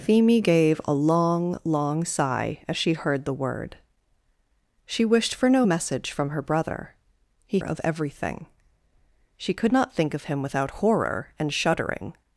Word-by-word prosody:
Feemy 225 Hz, +1 st, +5 dB
gave 165 Hz, -5 st, +4 dB
a 150 Hz, -, 0 dB
long, 170 Hz, +4 st, +2 dB
long 150 Hz, 0 st, 0 dB
sigh 145 Hz, -4 st, -2 dB
as 160 Hz, -, -3 dB
she 170 Hz, -1 st, +2 dB
heard 145 Hz, -4 st, -2 dB
the 140 Hz, -, -2 dB
word. 130 Hz, -1 st, -6 dB, 1.1 s
She 230 Hz, -, 0 dB
wished 230 Hz, 0 st, +3 dB
for 255 Hz, -, +3 dB
no 260 Hz, -2 st, +5 dB
message 165 Hz, -, -1 dB
from 145 Hz, -1 st, -3 dB
her 145 Hz, -1 st, -4 dB
brother; 155 Hz, +4 st, -3 dB, 0.5 s
he 195 Hz, -, 0 dB
of 155 Hz, -2 st, -6 dB
everything; 155 Hz, -3 st, -4 dB, 0.9 s
she 190 Hz, -, -3 dB
could 230 Hz, +4 st, 0 dB
not 260 Hz, 0 st, +3 dB
think 155 Hz, -3 st, -1 dB
of 150 Hz, -, -6 dB
him 140 Hz, -2 st, -4 dB
without 135 Hz, +3 st, -4 dB
horror 215 Hz, -2 st, +1 dB
and 150 Hz, -2 st, -3 dB
shuddering. 165 Hz, +2 st, -1 dB
160 Hz, 155 wpm, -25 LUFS, 145-185 Hz, 1.1 s, Feemy